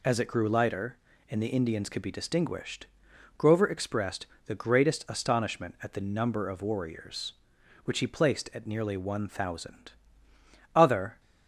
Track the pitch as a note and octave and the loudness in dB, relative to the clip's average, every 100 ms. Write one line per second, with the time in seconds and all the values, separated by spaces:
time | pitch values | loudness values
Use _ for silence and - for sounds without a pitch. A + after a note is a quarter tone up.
0 | C3+ A#2 A#2 A#2+ G#2+ A2+ A#2 F#2 A#2+ - | 0 0 0 0 2 4 2 0 -8 -10
1 | _ _ _ A2 A2+ C3 A#2+ G#2+ G2+ - | _ _ _ -4 0 0 0 0 -4 -6
2 | G2 F#2 - E3 E3+ F2+ - - - _ | -6 -8 -2 0 0 -4 -10 -14 -18 _
3 | _ - - _ D3+ E3+ G3+ D#3 - A#2+ | _ -20 -20 _ 6 6 4 0 -4 -4
4 | F#2+ - - _ - G#2 A2+ B2 C#3+ D3 | -4 -8 -14 _ -10 -6 4 4 4 0
5 | - A2 - A#2 G#2+ - F2 - G#2 - | -8 -6 0 0 0 -6 -12 -12 -10 -8
6 | G2 G#2 A#2+ G#2+ F#2+ F#2 G2+ G#2+ E2 D2+ | -4 -2 -2 -2 -4 -4 -4 -4 -6 -10
7 | - - - - _ _ _ - - A#2+ | -12 -10 -12 -14 _ _ _ -10 -4 -2
8 | A2+ - D#3 A#2 - A#2 A2 A2 G#2 G2 | -2 2 2 2 -6 -10 -6 -4 -4 -4
9 | F#2 G2+ G2+ - F#2+ E2 - - - - | -4 -4 -6 -4 -4 -4 -12 -16 -20 -20
10 | _ - - - _ - _ D#3+ D#3+ G#2+ | _ -20 -20 -20 _ -20 _ 6 8 6
11 | G2+ - _ _ | -2 -12 _ _